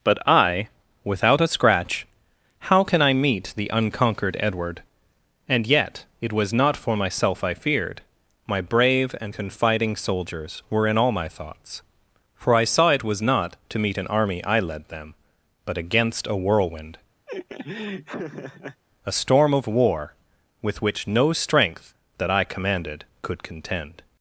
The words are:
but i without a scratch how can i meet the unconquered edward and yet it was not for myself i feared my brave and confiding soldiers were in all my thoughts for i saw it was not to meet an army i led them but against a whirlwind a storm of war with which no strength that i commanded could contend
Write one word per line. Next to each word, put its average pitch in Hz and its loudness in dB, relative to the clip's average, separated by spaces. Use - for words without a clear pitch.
but - 2
i 104 4
without 113 2
a 165 2
scratch 101 2
how 190 4
can 175 2
i 139 4
meet 131 0
the 104 -4
unconquered 110 0
edward 87 -4
and 117 0
yet 120 0
it 113 -4
was 104 0
not 139 2
for 113 -2
myself 95 -2
i 90 -2
feared 131 -4
my 98 -2
brave 127 2
and 107 -8
confiding 110 -2
soldiers 87 -6
were 110 2
in 107 2
all 123 4
my 87 -4
thoughts - -14
for - 2
i 113 4
saw 160 4
it 127 0
was 104 -2
not 107 0
to 110 -4
meet 104 0
an 95 -4
army 101 0
i 110 2
led 78 -6
them 78 -14
but 87 -4
against 113 0
a 107 -2
whirlwind 87 0
a 98 -4
storm 143 4
of 139 0
war 107 0
with 107 -4
which - -2
no 120 2
strength 117 0
that 92 -2
i 98 2
commanded 90 -4
could - -8
contend 82 -8